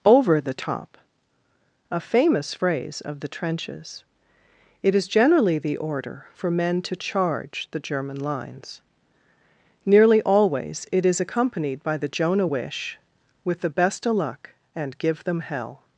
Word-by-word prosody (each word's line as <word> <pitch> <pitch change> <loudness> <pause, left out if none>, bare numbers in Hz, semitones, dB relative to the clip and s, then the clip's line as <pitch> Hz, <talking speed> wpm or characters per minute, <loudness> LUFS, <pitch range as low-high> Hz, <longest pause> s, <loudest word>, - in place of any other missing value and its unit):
"Over 210 - +7
the 130 -2 -5
Top." - - -7 0.9
A 170 - -1
famous 230 - +2
phrase 160 -4 -2
of 150 0 -9
the 145 - -7
trenches. 165 - -7 0.8
It 195 0 +3
is 190 -2 +2
generally 220 - +5
the 150 -1 -3
order 140 -3 -7
for 180 - -4
men 175 +1 0
to 185 - -5
charge 175 -7 -3
the 160 - -4
German 140 -1 -5
lines. 140 - -7 1.0
Nearly 220 +2 +8
always 195 - +2
it 185 0 +2
is 180 0 +4
accompanied 180 - -2
by 155 -1 -1
the 145 -1 -4
Jonah 180 +6 +1
wish, 140 -8 -4 0.5
"With 175 -1 -2
the 170 - -1
best 180 +5 +1
o' 235 - +3
luck 205 -3 -3 0.2
and 145 -4 -7
give 160 -1 -1
them 175 -2 -2
hell." 140 -8 -8
170 Hz, 145 wpm, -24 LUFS, 145-195 Hz, 1.0 s, Nearly